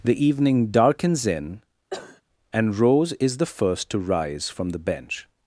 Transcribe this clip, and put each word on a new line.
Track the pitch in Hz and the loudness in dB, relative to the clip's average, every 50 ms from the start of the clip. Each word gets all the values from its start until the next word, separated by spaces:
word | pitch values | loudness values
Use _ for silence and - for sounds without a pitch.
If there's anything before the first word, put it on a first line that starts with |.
| - | 2
The | 113 117 - 143 | 0 0 2 2
evening | 147 143 139 143 139 131 123 117 107 | 0 2 2 2 2 4 2 0 2
darkens | 104 117 113 139 147 - - 175 170 143 120 | 4 4 4 4 4 2 0 -2 -2 0 -2
in, | 101 85 76 71 78 92 104 _ _ _ _ _ _ - - - - - _ _ _ _ _ _ _ | -2 -2 -4 -6 -10 -12 -14 _ _ _ _ _ _ -14 -14 -14 -20 -20 _ _ _ _ _ _ _
and | - 110 113 110 101 | -2 0 0 0 2
Rose | 101 117 120 135 147 165 165 139 - | 4 4 4 6 4 2 0 -2 -2
is | 131 131 123 | -2 -2 0
the | 131 165 | -2 -4
first | - - - 110 92 90 - - _ | -4 -2 -2 0 0 0 -2 -4 _
to | - 104 | -4 -4
rise | 90 92 95 82 80 73 73 73 - - | -2 0 -2 -2 -2 -4 -6 -8 -8 -10
from | - - 92 90 | -6 -6 -6 -4
the | 85 85 | -4 -4
bench. | 82 90 85 69 64 - - - - _ _ _ _ | -4 -4 -6 -6 -8 -12 -12 -12 -12 _ _ _ _